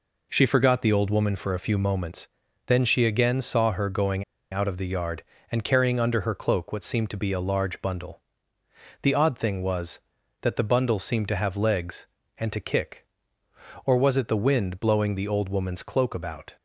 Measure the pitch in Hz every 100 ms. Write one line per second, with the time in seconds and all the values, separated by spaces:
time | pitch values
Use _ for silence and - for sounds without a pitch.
0 | _ _ _ - 135 131 127 127 110 104
1 | 101 104 104 98 98 90 - 101 98 95
2 | 85 - - _ _ _ - 127 123 -
3 | 117 107 120 131 127 120 113 95 101 98
4 | 98 95 98 _ _ 98 101 90 95 92
5 | 85 82 _ _ _ 117 - 131 127 123
6 | 117 117 110 104 - 101 - 104 - 117
7 | 110 101 98 92 92 98 95 - 95 92
8 | 80 - _ _ _ _ _ _ - -
9 | 139 135 156 127 110 95 92 90 87 -
10 | _ _ _ _ 123 - 107 123 127 104
11 | - 117 104 95 101 95 110 95 87 -
12 | - _ _ - 110 104 - 127 - -
13 | _ _ _ _ _ _ - - - 123
14 | 139 131 117 110 117 135 95 92 110 107
15 | 104 95 101 104 98 98 92 90 - 135
16 | 127 90 85 76 - -